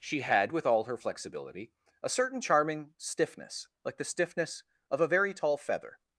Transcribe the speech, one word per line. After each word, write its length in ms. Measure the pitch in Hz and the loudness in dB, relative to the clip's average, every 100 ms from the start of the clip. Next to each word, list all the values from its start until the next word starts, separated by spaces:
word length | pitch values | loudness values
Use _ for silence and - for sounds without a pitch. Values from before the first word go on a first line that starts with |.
She 180 | - 147 | -4 -4
had, 300 | 123 110 101 | 4 4 4
with 140 | 165 | 2
all 200 | 139 113 | 4 2
her 120 | 113 - | 2 -4
flexibility, 760 | 107 87 - 76 67 87 - _ _ _ | -4 -6 -10 -10 -10 -12 -14 _ _ _
a 80 | - | -2
certain 320 | - 254 262 | 0 0 -2
charming 540 | - 151 156 156 147 _ | 4 4 4 -2 -10 _
stiffness, 680 | - - 156 - - - - _ | -8 0 -2 -2 -12 -12 -14 _
like 140 | 135 - | -10 -8
the 80 | |
stiffness 580 | 143 - 170 - 160 - _ _ _ | -8 -2 -2 -2 -6 -8 _ _ _
of 120 | 135 | 0
a 80 | 160 | 4
very 240 | 180 196 | 4 2
tall 240 | 190 151 147 | 0 0 0
feather. 420 | - 85 - - _ | 0 -4 -4 -18 _